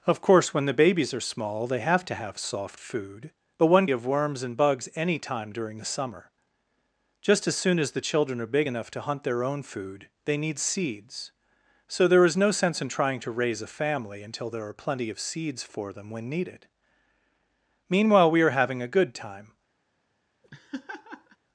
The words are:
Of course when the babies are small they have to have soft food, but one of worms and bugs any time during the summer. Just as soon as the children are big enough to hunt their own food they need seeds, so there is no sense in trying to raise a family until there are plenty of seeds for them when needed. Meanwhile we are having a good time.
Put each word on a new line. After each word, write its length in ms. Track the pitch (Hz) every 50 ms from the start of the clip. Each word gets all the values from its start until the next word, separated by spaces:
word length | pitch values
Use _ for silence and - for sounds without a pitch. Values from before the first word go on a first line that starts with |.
| _
Of 140 | - 175 -
course 320 | - - 190 175 - - -
when 120 | 151 139
the 80 | 139 127
babies 400 | 147 151 175 202 170 135 113 -
are 80 | 117
small 460 | - - - 123 110 104 104 107 120
they 120 | 123 131 120
have 240 | 107 160 175 180 -
to 100 | - 113
have 220 | 101 117 101 -
soft 420 | - - - - 101 98 92 - -
food, 520 | - - - 117 98 98 98 107 123 156 _ _ _ _ _
but 100 | _ 165
one 200 | 160 180 190 196 175
of 160 | 131 120 117
worms 360 | 127 139 143 151 147 143 123
and 140 | 131 123 120
bugs 320 | 113 147 147 139 127 - - -
any 240 | 165 160 180 170 143
time 340 | - - 131 117 107 107
during 260 | 104 117 113 107 107 107
the 60 | 98
summer. 460 | - - - 135 127 101 85 - _ _ _ _ _ _ _ _ _ _ _ _ _ _ _ _ _ _ _
Just 260 | - - 202 202 -
as 100 | 170 -
soon 220 | - - 190 180 170
as 120 | 147 127
the 100 | - 135
children 400 | - - - 156 151 135 127 120
are 60 | 117
big 220 | 113 120 147 156
enough 240 | 143 120 117 107 -
to 80 | - 123
hunt 240 | 107 139 143 139 -
their 180 | 139 120 120
own 220 | 123 131 143 143 135
food 440 | - - 107 95 95 98 101 - _ _ _ _
they 120 | 147 147
need 220 | 147 156 160 151 -
seeds, 720 | - - - 196 185 139 110 101 104 123 - - - - _ _ _ _ _ _ _ _ _ _ _
so 200 | _ - - 185
there 160 | 175 180 180 180
is 120 | 170 147
no 160 | 185 196 214
sense 300 | 190 - 196 175 156 -
in 60 | 151
trying 320 | 127 - - 143 139 131 120
to 120 | - 127
raise 300 | 113 120 123 120 113 101
a 60 | 107
family 540 | - - - 151 151 151 135 113 101 101 101
until 280 | 104 113 113 - 127 113
there 160 | 113 113 107
are 80 | 104 104
plenty 360 | - - 160 139 127 123 110
of 100 | 98 -
seeds 440 | - - - 160 165 156 131 117 -
for 280 | - - 107 101 98
them 180 | 92 101 101 104
when 180 | 110 113 113 123
needed. 380 | 147 175 185 - 98 - _ _ _ _ _ _ _ _ _ _ _ _ _ _ _ _ _ _ _ _ _ _ _ _ _ _
Meanwhile 400 | 180 190 214 220 208 196 170 160
we 120 | 165 165
are 80 | 160 151
having 320 | 123 135 127 123 131 123
a 60 | 123
good 260 | 123 - 190 180 135 -
time. 420 | - - 107 98 98 104 104 _ _ _ _ _ _ _ _ _ _ _ _ _ _ _ _ _ _ _ _ - - _ _ - 262 _ - 427 - _ 466 415 - _ _ - _ _ _